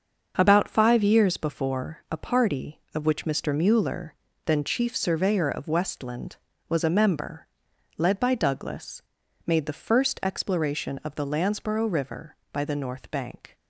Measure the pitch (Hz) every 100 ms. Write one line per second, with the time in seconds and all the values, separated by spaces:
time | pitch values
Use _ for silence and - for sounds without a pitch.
0 | _ _ _ - 180 202 - - 220 240
1 | 202 220 196 - 151 - 135 131 147 156
2 | _ 165 - 254 226 139 143 - _ 156
3 | 156 151 - 151 - 143 180 233 156 -
4 | - _ _ _ - 151 143 - 233 -
5 | - 160 190 214 151 - 143 165 185 -
6 | 123 123 123 - _ _ _ 165 160 185
7 | 214 170 - 156 _ _ _ _ _ -
8 | 170 196 254 254 147 135 143 143 - -
9 | _ _ _ _ - 165 151 - - 233
10 | 269 - 190 - - 180 147 143 - 139
11 | 151 147 139 151 190 208 220 214 226 170
12 | 135 139 151 _ _ 147 147 147 135 127
13 | - 143 120 - - _